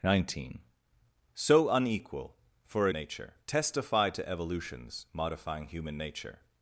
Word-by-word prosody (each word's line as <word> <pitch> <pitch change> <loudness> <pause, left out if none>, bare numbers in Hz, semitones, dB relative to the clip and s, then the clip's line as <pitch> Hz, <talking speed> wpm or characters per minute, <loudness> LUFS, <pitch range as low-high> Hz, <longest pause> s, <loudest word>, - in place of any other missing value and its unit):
Nineteen 90 -9 +1 0.7
So 155 +1 +7
unequal, 125 -5 0 0.3
for 100 -2 +2
nature, 75 -4 -8
Testify 140 -9 +3
to - - -7
evolutions 85 -8 -6
Modifying 80 -1 -5
human 80 -3 -8
nature. 75 -1 -8
85 Hz, 100 wpm, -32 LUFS, 75-110 Hz, 0.7 s, So